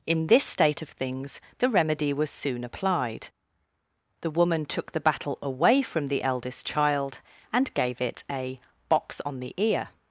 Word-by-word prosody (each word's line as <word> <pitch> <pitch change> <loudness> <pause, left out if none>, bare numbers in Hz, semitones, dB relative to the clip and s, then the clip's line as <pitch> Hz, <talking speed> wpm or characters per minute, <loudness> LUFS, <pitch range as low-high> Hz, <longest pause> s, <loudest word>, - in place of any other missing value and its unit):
In 160 0 +1
this 245 - +8
state 150 0 +3
of 160 - -8
things 130 +1 -6 0.2
the 250 - +4
remedy 155 - +2
was 150 +1 0
soon 125 -4 -2
applied. 125 -3 -2 0.9
The 165 - -2
woman 165 -1 +2
took 145 - -3
the 160 - -2
battle 150 -2 0
away 160 - +4
from 160 - -3
the 140 0 -1
eldest 125 -1 -2
child, 145 -2 0 0.3
and 255 +3 +2
gave 125 0 -1
it 125 - -2
a 130 -2 -5 0.3
"box - - +1
on 145 -2 -6
the 125 0 -8
ear." 215 +3 +1
145 Hz, 165 wpm, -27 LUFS, 130-165 Hz, 0.9 s, this